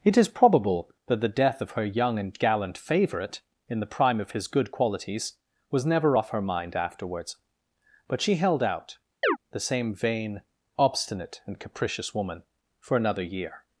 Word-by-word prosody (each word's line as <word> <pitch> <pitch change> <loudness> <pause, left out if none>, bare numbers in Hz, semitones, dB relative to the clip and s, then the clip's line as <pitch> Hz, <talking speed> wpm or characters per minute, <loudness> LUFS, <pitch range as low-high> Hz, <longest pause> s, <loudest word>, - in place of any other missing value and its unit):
It 210 +2 +5
is 230 -4 +9
probable 100 - +5 0.2
that 120 -3 +1
the 115 - +2
death 135 +4 +2
of - - -5
her 110 - -2
young 120 +2 +1
and 100 -1 -6
gallant 100 -4 +1
favourite - - 0 0.3
in 120 -2 -3
the 105 - -2
prime 125 +1 +3
of 100 -1 -6
his 105 -2 -4
good 135 +4 0
qualities, 110 -3 -2 0.3
was 135 -2 0
never 155 -4 +4
off 110 -2 +2
her 110 -2 -2
mind 85 -3 -3
afterwards, 85 -1 -5 0.7
but - - -2
she 205 - +4
held 170 -7 +2
out, - - -3 0.5
the - - -6
same 120 -5 -1
vain, 110 0 -2 0.4
obstinate - - +1
and - - -10
capricious - - -5
woman, 90 -5 -4 0.4
for 125 - +1
another 105 -4 0
year. 90 +1 -8
110 Hz, 170 wpm, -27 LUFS, 95-130 Hz, 0.7 s, is